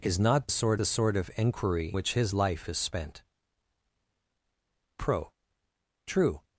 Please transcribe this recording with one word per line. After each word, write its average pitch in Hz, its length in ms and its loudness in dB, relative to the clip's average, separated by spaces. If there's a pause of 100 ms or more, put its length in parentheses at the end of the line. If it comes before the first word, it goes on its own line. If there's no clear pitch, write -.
Is 92 180 0
not 123 300 4
sort 110 320 0
the 104 100 0
sort 110 320 2
of 92 200 -2
enquiry 95 580 0
which 95 220 -2
his 107 220 0
life 98 340 0
is 82 80 -6
spent? - 460 -6 (1800)
Pro. 95 340 -2 (760)
True. 131 360 2 (160)